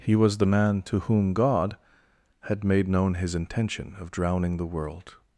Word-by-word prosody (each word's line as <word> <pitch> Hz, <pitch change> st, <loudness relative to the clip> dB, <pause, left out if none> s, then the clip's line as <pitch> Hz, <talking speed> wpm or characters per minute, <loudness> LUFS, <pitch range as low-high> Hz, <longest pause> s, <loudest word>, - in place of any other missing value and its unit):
He 110 Hz, -, +3 dB
was 110 Hz, -1 st, +4 dB
the 100 Hz, -, +4 dB
man 100 Hz, 0 st, +3 dB
to 100 Hz, +1 st, -1 dB
whom 100 Hz, -1 st, +2 dB
God 110 Hz, -3 st, +2 dB, 0.7 s
had 105 Hz, 0 st, -4 dB
made 100 Hz, -1 st, +3 dB
known 95 Hz, 0 st, +2 dB
his 90 Hz, -1 st, -4 dB
intention 100 Hz, +3 st, -4 dB
of 90 Hz, -2 st, -13 dB
drowning 90 Hz, -1 st, -1 dB
the 85 Hz, -, -4 dB
world. 85 Hz, +1 st, -9 dB
95 Hz, 180 wpm, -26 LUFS, 90-105 Hz, 0.7 s, was